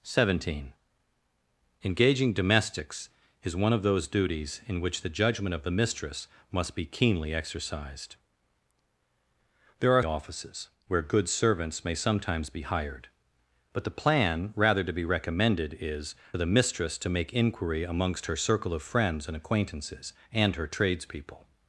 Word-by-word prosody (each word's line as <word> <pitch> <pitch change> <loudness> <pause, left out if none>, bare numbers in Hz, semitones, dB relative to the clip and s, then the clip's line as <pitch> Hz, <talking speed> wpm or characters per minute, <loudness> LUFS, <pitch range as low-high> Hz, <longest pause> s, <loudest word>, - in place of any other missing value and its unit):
Seventeen, 85 - +1 1.1
ENGAGING 125 +6 +4
DOMESTICS 110 +3 +2 0.3
is 90 -2 -4
one 105 +4 +3
of 115 -4 +2
those 100 -4 +2
duties 85 -7 -1
in 95 -7 -4
which 90 0 -2
the 90 - -6
judgment 105 -2 +1
of 85 - -4
the - - -4
mistress 115 +6 -1 0.2
must - - -2
be - - -5
keenly 85 -10 +1
exercised. 75 -3 -7 1.6
There 125 +1 +5
are 130 - +8
offices, 80 -2 -7 0.2
where 90 -3 +2
good 95 +5 +1
servants 85 -6 +1
may 85 -1 -2
sometimes 95 -4 -1
be - - -9
hired; 70 -5 -5 0.6
but - - -4
the - - -4
plan 105 - +2
rather 105 -3 +4
to 95 - -3
be 90 +1 -3
recommended 85 0 +1
is, 75 -1 -6 0.2
the 85 - 0
mistress 95 -5 +2
to - - -3
make 90 +4 -2
inquiry 95 -9 0
amongst 90 +1 -2
her - - -2
circle 100 -6 +1
of 80 - -5
friends 85 -9 0
and 80 - -7
acquaintances, 80 -3 -4 0.2
and 105 -4 +3
her 80 -2 -4
tradespeople. 85 -5 -3
90 Hz, 145 wpm, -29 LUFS, 80-110 Hz, 1.6 s, are